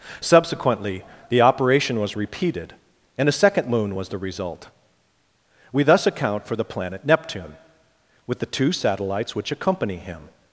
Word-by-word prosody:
Subsequently, 125 - +2 0.3
the 120 0 +4
operation 130 0 +4
was 105 0 -4
repeated, 105 - -5 0.4
and 135 +2 +1
a - - +6
second 180 -1 +3
moon 105 -5 -1
was 95 -1 -7
the 100 - -8
result. 95 -3 -9 1.0
We 140 +2 +3
thus 170 +8 +5
account 105 - -1
for - - -5
the - - -2
planet 95 +4 -9
Neptune, 135 - 0 0.7
with - - -5
the - - -5
two 140 +6 0
satellites 100 - -2
which 105 +7 -5
accompany 150 - -2
him. 85 -3 -14
115 Hz, 150 wpm, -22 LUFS, 95-145 Hz, 1.0 s, a